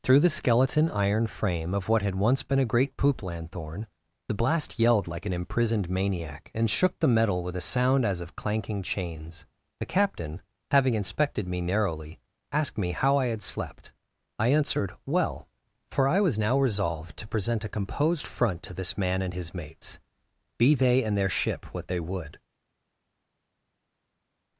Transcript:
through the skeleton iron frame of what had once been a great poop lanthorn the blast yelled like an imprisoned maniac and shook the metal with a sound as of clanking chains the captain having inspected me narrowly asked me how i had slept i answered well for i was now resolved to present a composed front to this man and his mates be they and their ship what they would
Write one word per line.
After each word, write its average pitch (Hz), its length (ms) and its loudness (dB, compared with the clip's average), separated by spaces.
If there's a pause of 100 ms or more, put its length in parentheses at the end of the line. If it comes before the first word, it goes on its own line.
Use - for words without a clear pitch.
through 135 180 6
the 170 100 4
skeleton 135 580 2
iron 104 380 2
frame 87 480 -2
of 98 120 -2
what 113 140 4
had 98 140 0
once 110 260 2
been - 160 -2
a 131 140 0
great 127 260 0
poop 139 240 2
lanthorn 85 640 -6 (420)
the 107 60 -2
blast 127 460 0
yelled 113 280 4
like 82 200 -6
an 92 60 0
imprisoned 101 580 0
maniac 92 640 -2
and 113 160 2
shook - 280 0
the 160 80 2
metal 110 360 2
with 87 120 -4
a 90 120 0
sound 127 360 2
as 95 160 0
of 85 160 -8
clanking 107 460 -2
chains 82 640 -6 (340)
the - 60 -2
captain 123 560 -2 (300)
having 131 240 4
inspected 104 520 -2
me 90 140 -2
narrowly 87 580 -2 (320)
asked 147 280 -2
me 87 140 0
how 139 240 2
i 131 100 0
had 113 160 -2
slept - 500 -4 (460)
i 113 80 2
answered 139 460 0 (120)
well 135 420 -2 (440)
for 135 160 2
i 156 120 2
was 147 200 2
now 110 200 2
resolved 92 580 0
to - 100 -8
present 113 360 0
a - 120 -6
composed 147 500 0
front 95 380 -2
to - 100 -6
this 90 240 -2
man 92 240 0
and 90 140 -2
his 87 180 -4
mates - 460 -8 (580)
be 131 160 6
they 127 300 2
and 107 120 0
their 98 140 2
ship - 360 -2 (100)
what 87 120 -6
they 92 120 -2
would 82 400 -6 (2250)